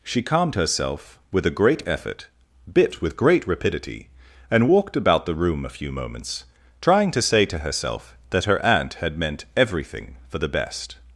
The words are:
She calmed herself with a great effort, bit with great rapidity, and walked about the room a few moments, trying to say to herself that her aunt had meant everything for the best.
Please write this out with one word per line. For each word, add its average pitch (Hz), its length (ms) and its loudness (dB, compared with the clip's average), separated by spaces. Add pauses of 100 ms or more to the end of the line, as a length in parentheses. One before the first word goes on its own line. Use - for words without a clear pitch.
She - 180 -2
calmed 160 340 0
herself 73 600 -2 (140)
with 90 140 2
a 76 120 0
great 120 300 4
effort, 64 400 -6 (440)
bit - 300 2
with 85 160 -4
great 156 300 4
rapidity, 78 600 -4 (400)
and 117 200 4
walked 196 300 2
about 87 300 2
the 85 100 -4
room 78 300 0
a 64 60 -10
few 71 200 -10
moments, 62 540 -10 (360)
trying 196 300 2
to 127 100 0
say 107 260 4
to 87 120 -6
herself 71 580 -6 (140)
that 92 140 0
her 101 200 0
aunt 85 300 2
had 80 240 -6
meant 76 260 -4 (100)
everything 101 640 -2 (120)
for 82 100 -8
the 78 100 -2
best. - 480 -6 (200)